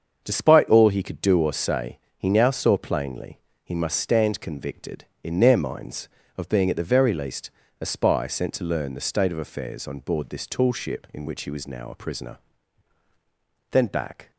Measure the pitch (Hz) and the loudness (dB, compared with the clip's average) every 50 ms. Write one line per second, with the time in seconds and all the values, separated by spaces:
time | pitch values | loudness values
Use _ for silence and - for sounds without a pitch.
0 | _ _ _ _ _ - - - - 156 156 156 - - 107 113 110 107 101 101 | _ _ _ _ _ -8 -8 2 6 8 8 8 8 8 8 8 8 6 4 0
1 | 92 - 82 - - 98 92 85 80 76 73 - - - 78 64 58 62 - _ | -4 -4 -8 0 2 4 4 4 4 0 -2 -4 -4 -2 -2 -2 -4 -8 -12 _
2 | _ _ _ _ - 95 101 107 117 131 135 - - 120 104 92 - - 95 76 | _ _ _ _ -2 2 4 4 4 4 2 2 2 2 2 2 0 -4 -4 -4
3 | 71 67 64 57 53 50 - _ _ _ _ _ _ - 90 85 85 80 - - | -2 -6 -8 -10 -12 -14 -16 _ _ _ _ _ _ -6 -2 -2 -2 -2 -2 -6
4 | - - 120 113 110 107 104 - - 87 78 69 - 71 - - - - - - | -2 2 2 2 4 2 0 -4 -8 -8 -8 -6 -6 -8 -10 -8 -12 -14 -14 -14
5 | - _ _ _ - 85 85 90 110 127 123 95 73 65 64 55 53 - - - | -16 _ _ _ -8 -4 2 4 6 6 6 4 0 -4 -6 -10 -12 -12 -12 -14
6 | - _ _ _ _ _ _ - 87 _ 110 101 95 92 90 - 85 87 123 131 | -14 _ _ _ _ _ _ -10 -4 _ 0 2 2 2 0 -2 0 2 2 2
7 | 135 123 92 76 71 67 - - - - _ _ _ _ _ _ - - - - | 2 2 0 -2 -4 -6 -8 -10 -14 -14 _ _ _ _ _ _ -8 -8 -4 0
8 | - 101 80 62 60 - - - 90 87 - - 87 85 85 80 73 67 65 67 | 2 2 2 2 -2 -6 -4 -4 -4 -4 -4 -6 -4 -2 -2 -2 -2 -4 -6 -8
9 | - - - 107 98 92 85 80 76 - - 69 65 58 55 57 - - 69 69 | -8 -4 -2 0 0 0 0 -4 -8 -8 -8 -10 -8 -8 -10 -10 -10 -10 -10 -10
10 | - - 85 78 71 - - 69 - - - - 127 127 120 - - 69 64 - | -4 -2 -2 -2 -2 -6 -8 -10 -10 -8 -2 0 0 0 0 -2 -6 -6 -8 -8
11 | - - - 73 76 80 73 - - - 73 73 69 69 65 62 58 57 55 _ | -10 -14 -12 -10 -8 -8 -8 -8 -8 -8 -8 -8 -8 -8 -10 -10 -10 -12 -14 _
12 | - - 71 - - 60 57 _ _ _ _ _ _ _ _ _ _ _ _ _ | -8 -8 -8 -8 -10 -12 -14 _ _ _ _ _ _ _ _ _ _ _ _ _
13 | _ _ _ _ _ _ _ _ _ _ _ _ _ _ - 131 123 101 - 76 | _ _ _ _ _ _ _ _ _ _ _ _ _ _ 2 2 2 2 -2 -6
14 | 55 - - - - _ _ | -6 -6 -14 -18 -20 _ _